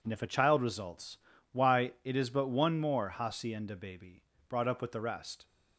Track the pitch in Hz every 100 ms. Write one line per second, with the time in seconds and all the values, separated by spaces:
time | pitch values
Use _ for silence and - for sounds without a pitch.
0 | 113 107 113 - 139 151 123 107 95 82
1 | - - _ _ _ 123 131 127 123 -
2 | 131 131 123 135 131 123 160 160 151 131
3 | 98 - 113 - 117 107 104 98 98 92
4 | 92 90 _ _ _ 123 120 123 123 113
5 | 113 90 - - - _ _